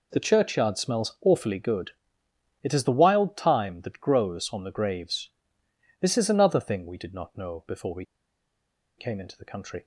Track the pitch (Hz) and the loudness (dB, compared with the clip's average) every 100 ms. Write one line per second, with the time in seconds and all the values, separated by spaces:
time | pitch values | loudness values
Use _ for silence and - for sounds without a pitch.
0 | _ 135 - 220 202 - 110 101 - 113 | _ -4 4 2 4 0 0 0 -4 -2
1 | 113 _ 190 175 113 95 120 101 85 _ | -4 _ 4 4 2 -4 -2 -2 -4 _
2 | _ _ _ _ _ _ 131 143 127 127 | _ _ _ _ _ _ -2 0 2 6
3 | 175 208 202 - 170 135 101 87 113 - | 6 6 0 0 2 2 0 -8 -14 -6
4 | - 131 98 85 - 107 95 101 104 90 | 2 2 2 -4 -8 -8 -8 -4 -2 -2
5 | 85 - - _ _ _ _ _ _ _ | -8 -10 -12 _ _ _ _ _ _ _
6 | 185 240 208 202 196 147 - 101 87 90 | 0 0 2 4 4 2 -2 -6 -6 -12
7 | 87 95 85 - 92 82 - 95 98 87 | -12 -10 -12 -10 -10 -10 -10 -8 -8 -8
8 | 92 _ _ _ _ _ _ _ _ _ | -14 _ _ _ _ _ _ _ _ _
9 | - 101 92 - - 101 98 - | -8 -8 -10 -18 -14 -14 -12 -12